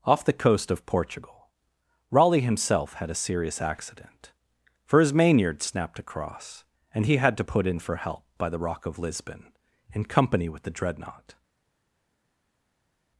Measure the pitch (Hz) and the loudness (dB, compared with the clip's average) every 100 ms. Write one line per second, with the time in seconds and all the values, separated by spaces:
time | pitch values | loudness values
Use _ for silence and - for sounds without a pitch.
0 | - 147 - - 123 104 - 90 - 92 | 4 2 2 2 4 4 2 -6 -2 -2
1 | 80 - - - _ _ _ _ _ _ | -2 -10 -16 -20 _ _ _ _ _ _
2 | _ 127 170 165 123 107 - 98 71 - | _ 4 6 4 2 0 2 0 0 -8
3 | 82 80 - 90 80 - 80 76 - - | -8 -6 -4 -2 -4 -4 -6 -6 -12 -20
4 | - _ - _ _ _ _ _ _ 147 | -20 _ -20 _ _ _ _ _ _ 4
5 | 156 151 170 143 87 76 - 95 85 - | 4 4 6 6 4 -2 -6 -6 -6 -10
6 | - - 73 - - - _ _ _ 113 | -12 -8 -10 -12 -18 -20 _ _ _ -2
7 | 107 143 131 107 101 110 92 85 - 85 | 2 4 2 0 -2 0 0 -4 -6 -8
8 | 85 80 _ _ 85 82 85 82 87 80 | -8 -10 _ _ -6 -4 -6 -6 -10 -8
9 | 85 78 - 90 - _ _ _ _ 104 | -8 -8 -12 -16 -20 _ _ _ _ -8
10 | 107 - 131 92 85 78 - 82 90 73 | 0 2 2 0 -2 -8 -12 -6 -6 -6
11 | - - - _ _ _ _ _ _ _ | -14 -18 -20 _ _ _ _ _ _ _
12 | _ _ _ _ _ _ _ _ _ _ | _ _ _ _ _ _ _ _ _ _
13 | _ | _